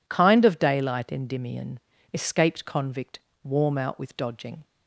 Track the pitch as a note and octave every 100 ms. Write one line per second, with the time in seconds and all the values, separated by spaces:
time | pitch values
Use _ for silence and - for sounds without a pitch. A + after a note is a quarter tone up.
0 | _ - F3+ A3+ A3 D#3+ D3+ C#3 C3+ B2
1 | A#2+ C#3 B2+ B2+ B2 B2 B2+ B2+ _ _
2 | _ - - - E3 - - D3+ C#3 C3
3 | B2+ - _ _ C#3 C#3 D3 C#3 C3 -
4 | C3+ - B2 A#2 A#2+ D#3 - _